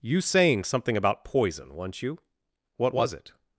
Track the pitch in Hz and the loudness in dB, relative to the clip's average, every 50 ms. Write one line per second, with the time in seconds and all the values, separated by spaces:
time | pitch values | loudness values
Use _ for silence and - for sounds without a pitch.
0 | - 113 143 185 - - - 190 180 170 127 101 92 - - 127 - - 113 104 | -2 0 0 0 0 2 4 4 6 6 4 2 0 -2 -2 -2 0 0 0 2
1 | 95 101 104 - _ - - 135 113 92 78 - 65 65 71 80 92 95 92 - | 2 0 0 0 _ -2 0 0 0 0 -2 -6 -16 -14 -12 -10 -10 -10 -8 -8
2 | 123 127 160 - _ _ _ _ _ _ _ _ _ _ _ - 117 127 123 123 | -8 -8 -8 -10 _ _ _ _ _ _ _ _ _ _ _ -2 -2 0 2 0
3 | 117 131 92 - _ - _ _ _ _ _ | -2 -2 -2 -10 _ -20 _ _ _ _ _